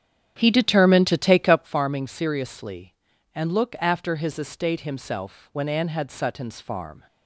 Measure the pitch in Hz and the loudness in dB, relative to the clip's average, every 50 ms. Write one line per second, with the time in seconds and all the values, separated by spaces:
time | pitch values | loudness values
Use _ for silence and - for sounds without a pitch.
0 | _ _ _ _ _ _ _ - 233 233 208 254 226 - - 202 185 185 185 185 | _ _ _ _ _ _ _ 2 2 4 4 4 0 4 4 6 6 8 6 6
1 | 185 - 175 151 - - 185 180 - - 165 156 _ - - 147 139 139 143 139 | 6 2 0 0 4 4 4 4 6 4 4 4 _ -6 -4 -2 -2 -2 -4 -6
2 | 135 127 - - 165 160 147 139 131 - - - - 107 95 87 92 92 _ _ | -8 -10 -8 -6 -4 -4 -2 -4 -6 -8 -10 -14 -12 -12 -12 -12 -16 _ _ _
3 | _ _ _ _ _ _ _ 165 160 165 175 214 247 240 - - 170 175 175 170 | _ _ _ _ _ _ _ -6 -4 -2 -2 -2 -2 -4 -6 -4 -2 -2 -2 -2
4 | - 175 165 151 160 160 - - 147 - - _ 175 165 165 160 - 156 139 127 | -4 -6 -4 -4 -4 -6 -6 -6 -10 -10 -8 _ -4 -4 -4 -4 -6 -8 -8 -8
5 | - - 120 101 95 98 - - _ _ _ 143 143 147 151 156 170 170 156 160 | -8 -8 -8 -8 -8 -10 -14 -20 _ _ _ -6 -6 -4 -4 -4 -4 -4 -4 -6
6 | 147 127 - - 147 123 - - 131 113 - - - - 113 95 85 78 73 67 | -8 -8 -8 -6 -6 -6 -6 -6 -12 -12 -12 -14 -10 -10 -8 -8 -8 -12 -16 -20
7 | _ _ _ _ _ | _ _ _ _ _